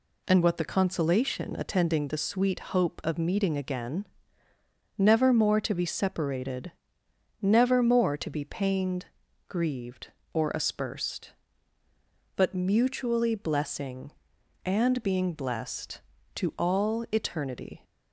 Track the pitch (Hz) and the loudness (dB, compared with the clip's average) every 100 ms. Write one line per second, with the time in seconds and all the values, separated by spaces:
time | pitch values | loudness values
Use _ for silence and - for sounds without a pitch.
0 | _ _ - 185 170 170 156 196 185 - | _ _ 2 4 4 0 -2 0 0 0
1 | 160 190 269 - 160 - - 185 170 156 | 2 2 0 -4 -6 -6 -2 0 2 0
2 | 143 156 - 185 196 - - 185 175 - | 0 -4 -6 -2 -2 -2 -2 0 0 -2
3 | - 160 165 196 190 147 135 127 117 165 | -4 -2 -2 0 0 -2 -4 -4 -4 -6
4 | 202 - _ _ _ _ _ _ _ - | -8 -16 _ _ _ _ _ _ _ 2
5 | 202 226 262 240 208 214 - 175 175 - | 4 6 6 4 4 2 0 -2 -2 -2
6 | 190 - 143 131 131 127 170 _ _ _ | -4 -2 -4 -4 -4 -6 -8 _ _ _
7 | _ _ _ _ 196 220 247 254 233 247 | _ _ _ _ 4 4 6 4 4 4
8 | 180 143 - 147 139 - 196 190 185 180 | 4 0 -4 -6 -8 -2 0 0 0 -2
9 | - _ _ _ _ 180 165 131 120 123 | -6 _ _ _ _ -2 -2 -2 -8 -12
10 | - _ _ 165 156 139 - - 131 - | -20 _ _ -2 0 0 -4 -4 -6 -6
11 | - - - _ _ _ _ _ _ _ | -8 -10 -18 _ _ _ _ _ _ _
12 | _ _ _ - 185 185 185 214 254 - | _ _ _ 0 0 0 2 2 2 -2
13 | 240 233 233 220 165 147 147 - 139 127 | -2 0 0 0 0 0 -2 -6 -8 -8
14 | 135 _ _ _ _ _ - 196 247 247 | -12 _ _ _ _ _ -2 2 2 2
15 | 202 185 185 156 131 113 120 - - - | 0 0 0 -2 -4 -4 -6 -10 -12 -16
16 | _ _ _ - 180 - 175 190 214 226 | _ _ _ -4 -4 0 0 2 0 -2
17 | 233 220 - 165 139 123 - - _ _ | -2 -2 -2 -4 -4 -6 -10 -14 _ _
18 | _ | _